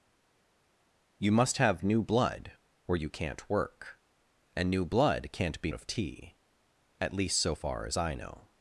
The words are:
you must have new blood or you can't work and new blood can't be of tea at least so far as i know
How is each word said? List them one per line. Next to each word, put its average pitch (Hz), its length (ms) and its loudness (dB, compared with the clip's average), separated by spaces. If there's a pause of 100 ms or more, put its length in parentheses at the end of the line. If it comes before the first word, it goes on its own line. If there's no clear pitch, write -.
(1160)
you 101 140 4
must 120 260 4
have 104 260 4
new 107 200 2
blood - 480 0 (360)
or 90 80 2
you 76 160 0
can't - 400 -8
work - 500 -4 (560)
and 90 160 0
new 92 140 2
blood 98 460 2
can't 85 300 -4
be 80 120 -2
of - 140 -10
tea - 480 -6 (680)
at 90 120 -2
least 95 260 0
so 80 160 2
far 62 320 -4
as - 100 -2
i 82 160 0
know - 340 -12 (140)